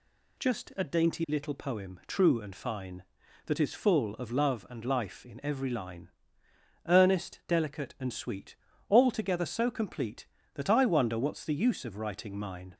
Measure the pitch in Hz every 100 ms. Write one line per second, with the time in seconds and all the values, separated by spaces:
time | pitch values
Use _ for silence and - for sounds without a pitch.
0 | _ _ _ _ 262 - - - 151 165
1 | 165 - 165 147 147 139 - 110 95 92
2 | - - 180 117 104 95 131 107 95 90
3 | - _ _ - - 151 151 - 214 165
4 | 107 - 113 123 147 120 - 120 113 131
5 | 104 - 123 107 143 139 135 120 92 87
6 | 90 _ _ _ _ _ _ _ - 180
7 | 185 185 - - - 170 151 147 135 -
8 | 127 - - 98 - - _ _ _ 214
9 | 262 226 190 175 175 - 240 233 214 -
10 | 113 - - _ _ - 139 233 254 165
11 | 120 113 139 - - 147 240 - 117 95
12 | 107 98 104 101 101 92 92